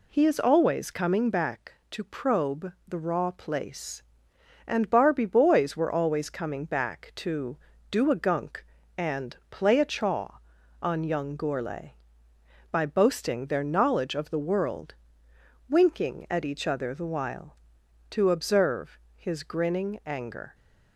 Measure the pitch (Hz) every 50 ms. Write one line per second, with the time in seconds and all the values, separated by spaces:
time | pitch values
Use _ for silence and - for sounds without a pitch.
0 | _ _ - 294 302 311 294 - - 247 277 339 311 180 139 135 139 - _ -
1 | 180 175 185 208 240 233 202 180 165 127 113 _ _ - _ _ _ _ - -
2 | 202 _ - - - 269 233 180 147 139 139 156 180 185 - _ _ - 180 170
3 | 156 170 170 175 180 180 180 - - - 151 139 - - 139 - - - - -
4 | _ _ _ _ _ _ _ _ _ _ - _ - - 233 226 220 - 240 233
5 | 262 302 285 254 233 185 - 226 277 349 330 185 139 143 - 160 165 - - 170
6 | 170 160 151 151 147 - - - 170 156 143 135 151 160 160 139 127 113 82 _
7 | - - _ - - 180 160 151 135 123 147 _ _ _ _ _ _ _ - 214
8 | 262 302 269 170 - 190 175 143 - - - - - _ _ _ _ _ _ -
9 | 175 160 139 139 135 120 - _ _ _ - - 196 202 233 285 294 - - -
10 | 226 196 170 110 95 - - - _ _ _ _ _ _ _ - - 175 170 160
11 | 160 156 156 147 139 143 147 143 160 151 143 131 120 - 101 - - 147 - _
12 | _ _ _ _ _ _ _ _ _ _ - - - _ - 165 156 147 _ 190
13 | 196 262 277 - - 160 123 117 131 143 151 139 143 147 151 185 233 285 262 156
14 | 131 135 - 143 151 - - 151 147 160 196 202 165 127 92 85 78 - - _
15 | _ _ _ _ _ - - _ _ _ _ _ _ - 269 339 370 339 - -
16 | 180 131 127 123 - _ 175 170 160 143 143 - - 160 139 131 139 123 135 147
17 | 170 165 165 151 135 120 123 - - 147 - _ _ _ _ _ _ _ _ _
18 | _ _ - 214 202 185 175 165 - - 208 202 185 147 123 101 76 - - _
19 | _ _ _ _ - 190 170 147 - _ - 165 170 170 175 185 190 202 208 -
20 | _ 156 147 131 120 117 - - - - - _ _ _ _ _ _ _ _